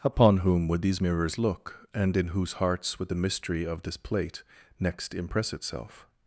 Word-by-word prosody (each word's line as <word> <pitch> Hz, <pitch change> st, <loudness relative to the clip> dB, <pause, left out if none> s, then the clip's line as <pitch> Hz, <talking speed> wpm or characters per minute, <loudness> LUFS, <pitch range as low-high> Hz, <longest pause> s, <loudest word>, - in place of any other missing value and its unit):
Upon 115 Hz, -7 st, +7 dB
whom 90 Hz, -3 st, +3 dB
would 85 Hz, +1 st, +1 dB
these 95 Hz, 0 st, +1 dB
mirrors 85 Hz, -3 st, +1 dB
look 110 Hz, -6 st, -3 dB
and 95 Hz, -2 st, +1 dB
in 90 Hz, -2 st, +2 dB
whose 90 Hz, 0 st, -2 dB
hearts 90 Hz, -1 st, -1 dB
would 95 Hz, -, -5 dB
the 90 Hz, -, -3 dB
mystery 90 Hz, -2 st, -1 dB
of 85 Hz, -1 st, -6 dB
this -, -, -6 dB
plate -, -, -4 dB, 0.4 s
next -, -, -3 dB
impress 105 Hz, +5 st, -2 dB
itself? -, -, -8 dB
90 Hz, 180 wpm, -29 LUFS, 85-95 Hz, 0.4 s, Upon